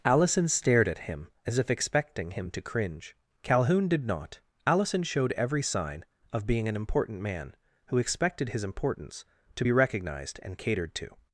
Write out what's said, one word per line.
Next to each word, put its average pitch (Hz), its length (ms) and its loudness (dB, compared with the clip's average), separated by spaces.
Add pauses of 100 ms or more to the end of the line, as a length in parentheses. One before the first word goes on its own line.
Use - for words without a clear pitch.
Allison 165 440 6
stared 123 400 6
at - 220 -6
him 76 180 -6 (180)
as 120 140 0
if 123 100 0
expecting 113 640 -2
him 90 200 -6
to - 100 -8
cringe. 87 560 -6 (260)
Calhoun 160 460 2
did 151 180 0
not. 82 320 -6 (260)
Allison 185 380 2
showed 131 300 0
every 135 300 0
sign 78 420 -4 (260)
of 107 160 -4
being 113 220 2
an 107 80 -2
important 107 440 -2
man 87 360 -6 (300)
who 123 120 2
expected 135 520 -2
his 110 120 -4
importance - 600 -6 (320)
to 123 80 -2
be 120 100 2
recognized 90 720 0
and 92 160 -10
catered 92 360 -4
to. - 200 -12 (200)